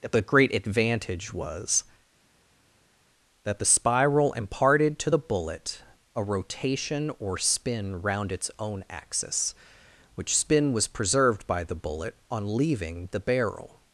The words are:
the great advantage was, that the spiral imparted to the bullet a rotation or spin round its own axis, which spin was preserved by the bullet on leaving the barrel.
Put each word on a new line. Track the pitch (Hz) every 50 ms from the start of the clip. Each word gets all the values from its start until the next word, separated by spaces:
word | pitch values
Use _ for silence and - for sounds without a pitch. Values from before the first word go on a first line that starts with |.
| - 123
the | - 113
great | 101 - - 139 135 123 107
advantage | 110 - 107 98 117 113 113 117 110 - - 92 85 - - -
was, | 87 - 78 78 90 - - - - - - _ _ _ _ _ _ _ _ _ _ _ _ _ _ _ _ _ _ _ _ _ _ _ _ _ _ _ _ _ _ _
that | 104 101 -
the | 104
spiral | - - - - 120 120 127 139 147 143 147 147 139 -
imparted | - 104 98 - - 135 135 143 151 151 151 151 -
to | - 151
the | 156
bullet | 156 - - 113 92 82 80 80 82 _ - - - - - - _ _ _ _
a | 120 101
rotation | 101 101 95 92 _ - - - 135 135 135 - - 151 143 151 156 - _
or | 110 98 92
spin | - - - - - _ 131 120 113 101 98 95 87
round | 87 101 98 104 104 95
its | 95 90 - - - -
own | 107 107 104 95 95 _
axis, | 92 78 - _ - - - - - - - - - - - - - - - - - _ _ _ _
which | - 92 - -
spin | - - - 156 151 147 143 123
was | 110 -
preserved | - - - 107 92 127 139 135 123 113 98 -
by | - 92 87 85
the | - 87
bullet | 80 - 78 76 80 85 117 - _ _ _
on | 123 110 101 101 107
leaving | 120 143 165 147 104 85 80 82 85 90 92
the | - 101
barrel. | - - 123 127 117 101 87 - - - - _ _ _